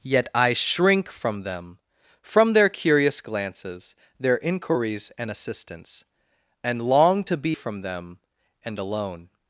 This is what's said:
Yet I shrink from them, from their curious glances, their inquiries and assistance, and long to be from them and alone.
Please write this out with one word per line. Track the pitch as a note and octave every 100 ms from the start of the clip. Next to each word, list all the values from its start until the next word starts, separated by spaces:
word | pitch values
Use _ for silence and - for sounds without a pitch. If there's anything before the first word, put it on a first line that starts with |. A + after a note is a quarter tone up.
Yet | C3 C3 -
I | A#2+ B2
shrink | A#2+ - - F#3 G3 F#3
from | - A#2+ G#2
them, | F#2+ F2+ F2 F2 _ _ _ _
from | - G#3+ A3+
their | G#3+ G3+
curious | - E3 D3 C#3+ -
glances, | B2+ G#2+ G2 - F#2+ F2+ - - _ _
their | B2+ B2
inquiries | D#3+ F3+ - B2 A2+ G#2 - -
and | A#2
assistance, | G#2 - G#2+ - E2+ F2+ - _ _ _ _ _ _
and | B2 A#2+
long | A#2 C3+ E3 G3
to | F#3+ E3
be | D#3
from | D#3 A#2+ G2+
them | F#2+ F2+ F2 F2 _ _ _ _
and | A#2 G2+
alone. | G2 G#2+ G2+ E2+ F2 _